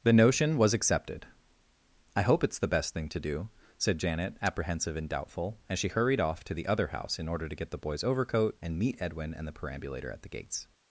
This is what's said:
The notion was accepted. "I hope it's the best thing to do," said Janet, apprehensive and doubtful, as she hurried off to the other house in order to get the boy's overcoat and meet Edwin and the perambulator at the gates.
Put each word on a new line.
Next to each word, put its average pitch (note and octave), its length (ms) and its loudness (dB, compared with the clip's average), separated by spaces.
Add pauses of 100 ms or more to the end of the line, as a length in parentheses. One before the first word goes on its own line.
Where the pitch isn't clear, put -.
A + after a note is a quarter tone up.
The A#2 100 8
notion C3+ 440 8
was A2 160 6
accepted. - 540 0 (880)
"I G2+ 80 2
hope C#3+ 200 4
it's - 140 -2
the - 100 0
best D#2+ 240 0
thing D#2+ 180 -4
to E2+ 100 -4
do," D2+ 300 -4 (280)
said F2 220 0
Janet, E2+ 420 -2
apprehensive E2+ 560 -4
and D#2+ 100 -4
doubtful, E2+ 520 -6 (100)
as F#2 80 -2
she G2 120 -2
hurried B2 300 0
off D#2+ 260 -2
to - 100 -4
the D#2+ 100 -6
other G2+ 220 0
house - 320 -6
in D#2+ 100 -4
order E2 180 -2
to D2+ 80 -6
get D#2+ 140 -8
the - 80 -6
boy's D2 260 -4
overcoat A#2+ 600 0
and E2 160 -4
meet A#2+ 200 0
Edwin D#2+ 360 -6
and D#2 120 -8
the D2+ 60 -10
perambulator C2+ 580 -8
at - 120 -14
the - 60 -16
gates. - 380 -10 (240)